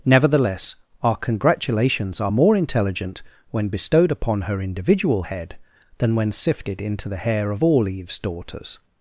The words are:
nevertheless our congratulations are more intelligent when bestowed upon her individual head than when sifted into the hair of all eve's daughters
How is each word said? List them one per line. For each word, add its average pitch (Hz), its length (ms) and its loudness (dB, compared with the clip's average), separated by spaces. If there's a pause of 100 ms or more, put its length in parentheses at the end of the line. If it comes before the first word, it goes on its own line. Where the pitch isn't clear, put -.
nevertheless 131 680 4 (280)
our 117 120 2
congratulations 113 1040 0
are 101 100 0
more 156 260 4
intelligent 98 680 -2 (300)
when 107 180 -2
bestowed 156 420 2
upon 107 300 0
her 98 200 -4
individual 98 640 0
head 87 360 -8 (420)
than 113 160 2
when 107 160 2
sifted 101 500 -2
into 104 260 -4
the 95 160 -6
hair 107 280 -2
of 101 120 -2
all 143 240 4
eve's 92 320 -8
daughters - 600 -8 (220)